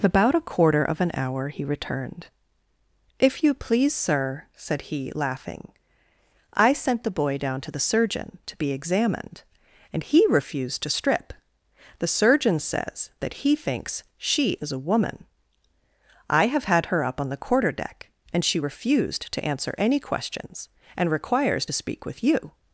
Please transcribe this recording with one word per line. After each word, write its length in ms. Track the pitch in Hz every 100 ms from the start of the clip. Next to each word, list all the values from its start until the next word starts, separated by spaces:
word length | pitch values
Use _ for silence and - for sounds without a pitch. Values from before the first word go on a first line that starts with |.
about 320 | 196 196 226
a 60 | 330
quarter 420 | - - 165 151
of 180 | - 156
an 100 | 175
hour 360 | - 131 131 139
he 140 | -
returned. 640 | 143 143 - 131 127 - - _ _ _ _ _ _ _ _ _
"If 240 | 262 -
you 100 | 302
please, 420 | 269 - 233 285
sir," 520 | - - 143 135 139 -
said 280 | _ - 143
he, 280 | - 147 131
laughing, 580 | 151 139 131 - - - _ _ _ _ _ _ _ _
"I 200 | - 226
sent 300 | 294 - 233
the 80 | 226
boy 260 | 185 143 139
down 240 | 135 131
to 100 | -
the 80 | 147
surgeon 580 | - 226 226 - 50 - -
to 100 | -
be 160 | 143
examined, 720 | 135 165 185 233 - - - _ _ _ _ _
and 120 | -
he 220 | - 311 427
refused 540 | 165 - 143 127 -
to 60 | 147
strip. 440 | - - - - - _ _ _ _ - -
The 100 | 247
surgeon 520 | - 214 294 233 160
says 500 | - - 50 - - _
that 140 | 135 -
he 120 | 277 294
thinks 480 | - 123 - - _ _
she 340 | - - 254 -
is 100 | 147
a 60 | 135
woman 480 | 143 226 185 - - _ _ _ _ _ _ _ _ _ -
I 160 | 151 214
have 200 | 285 226
had 200 | 170 -
her 180 | 175
up 160 | 127 -
on 100 | 139
the 60 | 139
quarter 360 | - 262 202
deck, 400 | 139 - - - _ -
and 140 | 170 -
she 140 | 170
refused 720 | 143 - 226 285 98 - -
to 120 | -
answer 300 | - 139 - -
any 200 | 220 285
questions, 680 | - - - - - - - _ - -
and 120 | 175
requires 560 | 151 - 254 262 -
to 80 | -
speak 340 | - - - -
with 160 | -
you." 320 | 247 320 - _ _